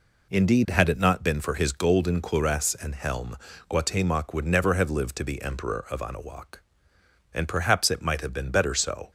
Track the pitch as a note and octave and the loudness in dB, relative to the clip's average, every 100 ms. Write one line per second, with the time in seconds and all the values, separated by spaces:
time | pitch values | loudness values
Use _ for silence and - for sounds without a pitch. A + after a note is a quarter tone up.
0 | _ _ _ G2 F#2 B2 A#2 F2+ E2+ D#2 | _ _ _ 2 4 4 4 4 2 4
1 | F#2 F2+ E2+ D2 - D2 D2+ - E2+ F#2 | 4 4 0 0 -2 -2 -2 2 4 4
2 | F2 F2 - D#2+ D#2 D2+ - - D#2 C#2 | 4 -2 0 0 2 0 -2 -4 -8 -6
3 | D2+ B1 B1 A1 - - _ E2 D#2 G2 | -4 -4 -8 -12 -18 -20 _ -2 0 0
4 | F#2 D#2+ - D#2 D2+ F2+ F#2 F2+ D#2+ D2 | 2 0 -2 -4 2 2 2 2 2 0
5 | B1+ - C#2 C2+ C#2+ B1 A#1+ A1 - - | -2 -4 -6 -4 -6 -6 -6 -6 -6 -8
6 | A1+ - - - - - _ _ _ _ | -8 -10 -12 -16 -18 -20 _ _ _ _
7 | _ _ _ - E2 F2+ F2 G#2 - - | _ _ _ -4 -2 -2 2 2 2 0
8 | D#2+ D2+ C#2+ C2 C2+ F#2 D2 B1+ - - | -2 -2 -4 -6 0 0 2 -2 -4 -6
9 | - | -10